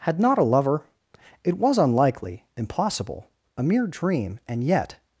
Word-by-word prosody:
Had 165 +1 -2
not 255 +5 +4
a - - +5
lover?... 140 +5 +2 0.6
It 175 0 0
was 260 +3 +2
unlikely, 125 - +1
impossible.... - - -4 0.3
A 125 - -3
mere 225 - +2
dream... 155 - -3
and 120 0 -4
yet? 185 +8 0
150 Hz, 150 wpm, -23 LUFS, 125-190 Hz, 0.6 s, a